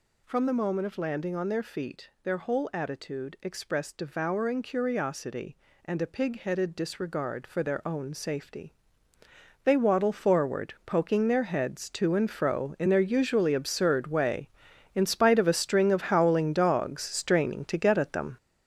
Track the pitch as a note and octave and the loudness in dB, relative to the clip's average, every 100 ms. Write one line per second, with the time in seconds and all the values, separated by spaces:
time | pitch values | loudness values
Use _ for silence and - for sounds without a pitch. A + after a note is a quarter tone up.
0 | _ _ _ B3 C4 B3 G#3 F#3+ G3+ - | _ _ _ -2 0 0 0 -2 -4 -4
1 | D#3+ D3 F3 F3 F#3 A3 A3+ - C3 - | -4 -2 -4 -4 -2 -4 -6 -6 -8 -10
2 | - _ F#3 F#3 - B3 C#4+ F3+ C#3+ C#3 | -20 _ -6 -4 -2 -2 -2 -4 -6 -6
3 | - C3+ C3 - F#3 - - D#3 D3 - | -8 -8 -8 -10 -10 -10 -4 -4 -4 -10
4 | D3+ E3 D#3+ G3 A3+ B3+ A#3+ B3 B3 A#3+ | -8 -4 -2 -2 -2 -4 -4 -4 -2 -2
5 | C#3 D3 C3 B2 - - _ _ - E3+ | -4 -6 -8 -8 -10 -14 _ _ -8 -4
6 | E3+ - C4 A#3 G3 F3+ F3+ E3 E3 - | -4 -2 -4 -2 -4 -2 -2 -4 -8 -6
7 | F3 D#3+ C3+ A#2 - F3+ D3 C#3+ E3 D#3 | -6 -4 -4 -6 -6 -4 -2 -2 -4 -6
8 | C3+ D3+ - C#3+ - D3 E3 _ _ _ | -6 -8 -6 -6 -8 -16 -16 _ _ _
9 | _ _ - - - _ C4 C#4 A3+ F#3 | _ _ -20 -20 -20 _ 2 4 4 4
10 | G#3 - G3+ F3 C#3 G#2 G#2+ - - F3 | 2 2 4 4 4 -2 -8 -14 -2 -2
11 | E3 G#3+ A3 B3 G#3 E3+ B2+ C3+ - - | 2 2 2 2 0 -2 -2 -4 -14 -2
12 | E3+ F#3 A3 - C#3+ C3 C3+ - F3+ F#3+ | 0 2 0 0 0 0 -4 -2 2 4
13 | F#3+ B3 B3+ A#3 E3 C#3 C#3 - F3+ C3+ | 4 2 2 2 2 0 -2 0 2 2
14 | C3+ D#3 C3 G#2+ C#3+ _ - - _ G3 | 0 0 0 -2 -10 _ -20 -20 _ -2
15 | F#3+ - A3+ A3+ E3+ E3+ - G3 G3 F#3+ | 0 4 6 6 4 0 2 4 4 2
16 | - F3 E3+ E3 D#3 D#3 F3+ C3+ - C#3+ | 2 4 4 4 2 2 2 2 -2 -8
17 | - - - F3+ B2+ - C#3+ E3 G3+ G3+ | -8 -8 2 2 2 -4 -6 0 2 2
18 | C#3 - D2 B2+ _ _ | 0 -4 -6 -12 _ _